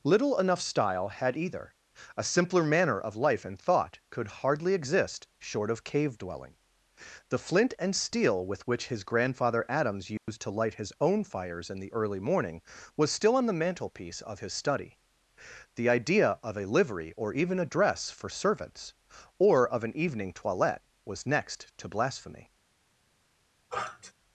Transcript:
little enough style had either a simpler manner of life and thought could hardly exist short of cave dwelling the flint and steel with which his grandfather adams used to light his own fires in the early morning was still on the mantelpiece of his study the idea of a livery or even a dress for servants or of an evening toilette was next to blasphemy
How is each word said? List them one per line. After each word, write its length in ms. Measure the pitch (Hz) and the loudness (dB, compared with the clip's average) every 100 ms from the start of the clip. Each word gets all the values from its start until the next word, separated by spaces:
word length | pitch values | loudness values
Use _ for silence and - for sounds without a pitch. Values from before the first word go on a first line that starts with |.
little 360 | 139 208 285 240 | 4 4 4 2
enough 220 | 185 175 | 2 2
style 480 | - - 104 92 101 | 0 0 2 0 -4
had 280 | - 127 127 | -2 -2 0
either 380 | 175 87 - _ _ - - - | -6 -6 -14 _ _ -20 -12 -6
a 60 | |
simpler 400 | 113 175 180 180 | 0 2 4 4
manner 360 | 156 156 175 98 | 4 4 4 2
of 160 | 107 | -2
life 300 | 107 147 110 | 0 2 2
and 140 | 95 98 | -2 -6
thought 400 | - 175 82 - _ | 2 2 2 -10 _
could 320 | - 104 - | -8 -8 -2
hardly 320 | 131 147 170 | 0 2 0
exist 540 | 190 123 180 110 - - _ | 0 2 0 0 -4 -16 _
short 320 | - 113 104 | -6 -2 -2
of 140 | 113 | -2
cave 340 | - 143 147 117 | -2 -2 -2 -4
dwelling 400 | 92 71 67 _ _ _ _ _ - - _ | -10 -10 -12 _ _ _ _ _ -20 -20 _
the 80 | 123 | -4
flint 380 | - 175 254 - | 2 4 4 0
and 180 | 190 | -2
steel 520 | 185 - 233 175 95 92 | -2 -2 2 2 2 -2
with 180 | 98 | -6
which 220 | - 117 - | -2 -2 -2
his 160 | 110 | -8
grandfather 600 | 95 117 127 127 120 113 - | 0 0 0 0 0 0 0
adams 400 | 139 127 101 95 | 0 0 -2 -6
used 320 | 107 - 113 | -8 -8 -8
to 80 | 113 | -6
light 240 | 101 113 | -2 -2
his 180 | - 104 - | -4 -12 0
own 240 | 147 208 | 2 2
fires 460 | 202 98 90 85 85 | -2 -6 -6 -8 -8
in 100 | 95 | -10
the 140 | 95 | -6
early 260 | 113 107 98 | -2 -2 -2
morning 440 | 107 185 98 82 - - - - | -2 0 -2 -8 -16 -20 -10 0
was 140 | 151 | 0
still 240 | - 208 | 4 4
on 100 | 262 | 4
the 160 | 233 170 | 2 0
mantelpiece 600 | 170 175 104 - 87 - | -2 -4 -8 -8 -12 -12
of 180 | - 104 | -12 -10
his 140 | 98 | -8
study 440 | - 147 135 90 _ _ _ _ _ - - - | -4 -2 -2 -4 _ _ _ _ _ -20 -20 -14
the 140 | - 120 | 0 4
idea 500 | 123 117 202 127 95 | 4 4 4 4 2
of 160 | 117 101 | -4 -6
a 80 | |
livery 480 | 98 135 165 92 80 | 2 2 2 -2 -8
or 200 | 95 107 | -6 -4
even 240 | 127 175 185 | 0 0 0
a 60 | |
dress 440 | 160 151 196 92 - | 0 2 2 2 -8
for 200 | - 101 | -10 -10
servants 680 | - 190 196 73 - - _ _ - - _ | -2 0 0 -6 -12 -18 _ _ -20 -20 _
or 320 | 202 143 120 | 6 6 6
of 140 | 120 | 2
an 120 | 113 | -2
evening 380 | 147 170 113 95 | -2 -2 -2 -6
toilette 480 | - 110 92 147 - _ _ | -4 -4 0 0 0 _ _
was 220 | - 95 123 | -12 -8 0
next 500 | 143 - - - - | -2 -2 -14 -14 -14
to 100 | 95 | -8
blasphemy 600 | 101 131 - - - - _ _ _ _ _ _ _ _ _ _ _ _ - - - - _ _ | -2 -2 -2 -14 -18 -20 _ _ _ _ _ _ _ _ _ _ _ _ -8 -8 -12 -20 _ _